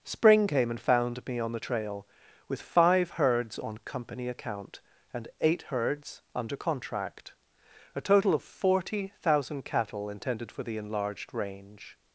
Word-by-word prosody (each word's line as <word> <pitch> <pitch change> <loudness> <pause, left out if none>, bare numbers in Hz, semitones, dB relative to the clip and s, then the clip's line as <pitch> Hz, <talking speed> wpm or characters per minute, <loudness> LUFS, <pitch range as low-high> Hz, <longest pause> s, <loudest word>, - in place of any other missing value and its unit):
Spring 215 -2 +7
came 130 -8 +2
and 120 - -4
found 120 0 +2
me 125 -2 -3
on 115 -1 -2
the 115 - -4
trail, 105 -4 -4 0.4
with - - -4
five 175 +1 +5
herds 120 -7 +1
on 110 0 -6
company 125 -1 -7
account 110 -5 -7 0.3
and 120 -1 -7
eight 160 +2 +3
herds 145 +3 -2
under 125 +2 -3
contract, 140 -3 -4 0.6
a - - -3
total 200 0 +5
of - - 0
forty 195 +1 0
thousand 150 -4 +1
cattle 105 -2 -2
intended 115 +2 -5
for - - -6
the 115 -2 -5
enlarged 105 -1 -4
range. 100 +1 -8
120 Hz, 150 wpm, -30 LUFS, 110-155 Hz, 0.6 s, Spring